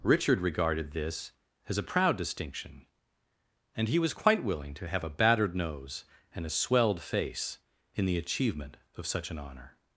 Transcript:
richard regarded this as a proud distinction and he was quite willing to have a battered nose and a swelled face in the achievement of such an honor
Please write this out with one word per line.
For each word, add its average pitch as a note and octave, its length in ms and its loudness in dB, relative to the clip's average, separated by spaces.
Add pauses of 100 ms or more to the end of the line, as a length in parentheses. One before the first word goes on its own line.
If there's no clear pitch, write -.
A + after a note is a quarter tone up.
richard B2 380 4
regarded D#2+ 500 2
this D#2+ 400 -4 (380)
as F#2 80 0
a G2 60 0
proud F3+ 340 2
distinction D2 680 -6 (880)
and A2+ 120 0
he C#3+ 120 2
was E3 140 2
quite - 340 -2
willing D2+ 300 -2
to F2 140 -8
have F2+ 140 -2
a E2 80 -4
battered G#2+ 460 4
nose D#2 480 -4 (300)
and E2+ 120 -4
a D#2+ 40 -6
swelled A2+ 500 2
face - 580 -4 (360)
in G2+ 100 2
the F2+ 140 2
achievement D#2+ 580 -2 (200)
of E2+ 100 -8
such - 240 -2
an D#2+ 80 -4
honor C2+ 400 -10 (180)